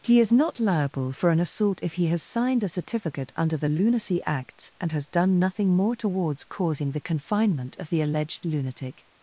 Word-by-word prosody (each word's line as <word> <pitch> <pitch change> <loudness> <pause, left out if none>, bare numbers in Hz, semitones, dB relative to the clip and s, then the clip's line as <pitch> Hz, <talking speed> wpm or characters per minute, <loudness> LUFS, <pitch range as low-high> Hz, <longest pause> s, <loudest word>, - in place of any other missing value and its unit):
He 240 0 +6
is 230 -1 +4
not 270 +3 +4
liable 145 - 0
for 170 +6 +1
an 165 -1 +3
assault 190 +3 +1
if 170 - -3
he 175 -1 0
has 170 0 +2
signed 245 0 +2
a 200 - 0
certificate 165 - -4
under 160 -1 0
the 150 -1 -1
Lunacy 190 +3 +1
Acts 135 -4 -3
and 170 -3 -3
has 150 -2 -2
done 180 +2 +2
nothing 185 +1 +2
more 200 +6 +2
towards 185 - -2
causing 155 -6 -2
the 150 - -4
confinement 165 - -1
of - - -9
the 165 -2 +1
alleged 150 +2 -2
lunatic. 130 -4 -5
170 Hz, 195 wpm, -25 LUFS, 150-205 Hz, -, He